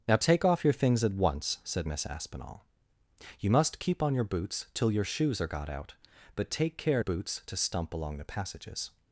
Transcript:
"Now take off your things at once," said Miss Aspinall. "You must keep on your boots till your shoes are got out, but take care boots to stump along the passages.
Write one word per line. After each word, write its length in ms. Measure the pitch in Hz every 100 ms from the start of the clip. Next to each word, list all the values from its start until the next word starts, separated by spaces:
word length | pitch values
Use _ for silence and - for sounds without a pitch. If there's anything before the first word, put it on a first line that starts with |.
| -
"Now 80 |
take 280 | 110 - 170
off 200 | 185 175
your 100 | 151
things 300 | 135 131 120
at 100 | 110
once," 460 | 98 90 71 - -
said 240 | - 92
Miss 220 | 78 73 -
Aspinall. 580 | 76 - 69 - - _ _ _ _ _ _ - -
"You 120 | 101
must 280 | 127 160 -
keep 220 | - 180
on 140 | 147
your 80 | 131
boots 440 | 107 87 85 - -
till 180 | - 117
your 140 | 107
shoes 360 | 98 - 156 110
are 60 | 82
got 220 | 76 73
out, 260 | 71 - - _ - -
but 160 | - -
take 260 | - 160 -
care 260 | - 131
boots 440 | 101 85 - - -
to 100 | 95
stump 360 | - 92 82
along 240 | 82 78 73
the 60 |
passages. 680 | 73 - 92 80 - 82 - _ _